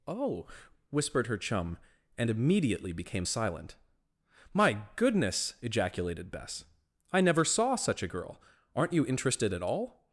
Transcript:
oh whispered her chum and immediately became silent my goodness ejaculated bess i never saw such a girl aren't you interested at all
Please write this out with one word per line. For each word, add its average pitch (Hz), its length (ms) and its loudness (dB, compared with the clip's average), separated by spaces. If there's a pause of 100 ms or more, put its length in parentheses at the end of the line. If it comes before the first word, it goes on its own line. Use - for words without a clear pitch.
oh 196 400 -4 (420)
whispered 139 380 0
her 117 100 -2
chum 85 400 -2 (400)
and 117 140 0
immediately 151 600 2
became 87 360 -4
silent 87 500 -4 (760)
my 120 420 2
goodness 202 680 2
ejaculated 90 720 -2
bess - 360 -12 (440)
i 185 100 2
never 170 220 6
saw 240 320 2
such - 260 -2
a 92 80 -4
girl - 320 -10 (360)
aren't 170 160 0
you 151 120 4
interested 123 480 0
at 87 100 -4
all 151 500 -4